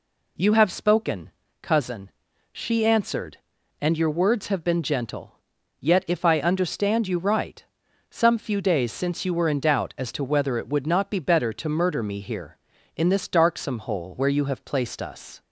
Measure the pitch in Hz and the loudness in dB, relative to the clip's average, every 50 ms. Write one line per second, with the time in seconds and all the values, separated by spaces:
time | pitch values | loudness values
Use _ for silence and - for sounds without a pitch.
0 | _ _ _ _ _ _ _ - 170 208 214 226 214 185 - - _ 208 214 220 | _ _ _ _ _ _ _ 0 2 4 6 6 4 4 2 -2 _ 4 4 4
1 | - - 110 92 82 - _ _ _ _ _ _ - - 165 151 127 - 120 101 | 2 -2 -4 -4 -8 -14 _ _ _ _ _ _ -2 2 2 2 2 0 -10 -10
2 | 98 98 _ _ _ _ _ _ _ _ _ - - - 226 226 214 220 226 220 | -10 -16 _ _ _ _ _ _ _ _ _ -12 -4 -2 0 2 2 4 2 2
3 | - - - 120 92 78 - _ _ _ _ _ _ _ _ _ 143 156 170 151 | 0 -2 -6 -6 -6 -8 -14 _ _ _ _ _ _ _ _ _ -2 0 2 2
4 | 165 156 151 165 180 202 240 214 - - 208 175 156 175 170 170 156 - 147 123 | 0 0 2 2 2 2 2 0 0 -4 -4 -2 0 0 0 0 0 0 -2 -2
5 | 120 - - 95 95 - _ _ _ _ _ _ _ _ _ _ - 160 170 190 | -2 -4 -8 -10 -10 -12 _ _ _ _ _ _ _ _ _ _ 2 4 4 4
6 | - - 180 - - 170 160 156 - 170 190 185 185 - - - 202 202 220 233 | 2 0 -4 0 2 2 2 4 2 0 2 2 -2 -4 -2 -2 0 0 2 0
7 | 214 175 180 170 165 196 214 190 107 76 - - _ _ _ _ _ _ _ _ | 0 0 -2 -2 0 0 0 0 -2 -6 -10 -20 _ _ _ _ _ _ _ _
8 | _ _ - - 233 233 233 214 - - 208 202 170 190 170 143 123 117 - - | _ _ -4 2 4 4 4 2 -2 -4 -4 0 2 2 2 2 2 0 -2 -4
9 | 180 175 170 - - 185 170 170 170 160 147 143 143 156 143 120 98 - - - | -4 -4 -4 -4 -4 -2 0 0 0 0 0 2 2 2 2 2 0 -4 -6 -8
10 | 131 - - - 139 123 147 147 139 135 123 117 - 117 147 147 127 151 170 190 | -8 -8 -4 -6 -4 0 0 0 0 0 -2 -2 -2 -2 -2 -2 0 0 0 0
11 | 202 _ 220 185 143 - 170 160 127 113 110 - - 151 151 160 175 180 156 135 | 0 _ -4 -4 0 2 2 2 2 -2 -4 -4 -4 -4 -2 0 0 0 0 -2
12 | 110 104 101 101 98 117 113 95 80 76 - _ _ _ _ _ _ _ _ - | -4 -4 -4 -6 -6 -6 -6 -6 -6 -10 -16 _ _ _ _ _ _ _ _ 0
13 | 165 180 190 196 - - - 170 165 170 - - - 151 127 110 - - 107 92 | 0 2 2 0 -2 0 2 4 4 4 2 -2 -6 -4 -6 -4 -4 -4 -4 -4
14 | 85 92 82 92 135 143 143 143 143 139 135 - _ - - 135 127 - - - | -4 -8 -4 -2 0 2 2 2 0 0 -4 -6 _ -4 -2 -2 -2 -2 -6 -8
15 | 98 78 67 - - - - - _ _ | -8 -10 -10 -14 -18 -20 -20 -20 _ _